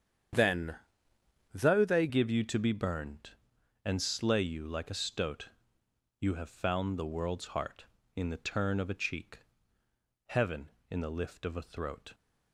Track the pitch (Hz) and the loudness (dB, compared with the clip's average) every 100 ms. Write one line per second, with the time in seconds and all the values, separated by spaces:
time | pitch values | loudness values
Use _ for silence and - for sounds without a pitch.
0 | _ _ _ - 107 87 82 78 _ _ | _ _ _ 4 4 4 -4 -8 _ _
1 | _ _ _ _ _ - 139 196 202 175 | _ _ _ _ _ 2 4 6 4 4
2 | 160 127 113 117 113 113 113 104 95 82 | 4 4 4 2 2 2 2 2 0 -2
3 | 73 73 - - _ _ _ _ 104 95 | -6 -10 -18 -20 _ _ _ _ -2 0
4 | - - 113 110 90 80 78 80 82 98 | 0 0 2 2 2 -4 -4 -6 -4 -6
5 | - - 85 71 - _ _ _ _ _ | -4 -2 -2 -4 -14 _ _ _ _ _
6 | _ _ 98 85 82 - 92 90 95 92 | _ _ -2 -2 -8 -2 0 0 0 -2
7 | 80 80 85 90 - - - - - _ | -4 -2 -2 -4 -4 -6 -6 -10 -20 _
8 | _ - 87 80 - 107 98 98 95 95 | _ -6 -4 -4 -4 -2 0 0 -2 -4
9 | - 82 - - _ _ _ _ _ _ | -6 -6 -10 -20 _ _ _ _ _ _
10 | _ _ - 123 104 76 73 _ _ 92 | _ _ -2 0 0 -2 -10 _ _ -4
11 | 78 82 82 - 90 82 - - 76 69 | -2 -4 -4 -4 -6 -6 -8 -6 -6 -6
12 | - - _ _ _ | -16 -20 _ _ _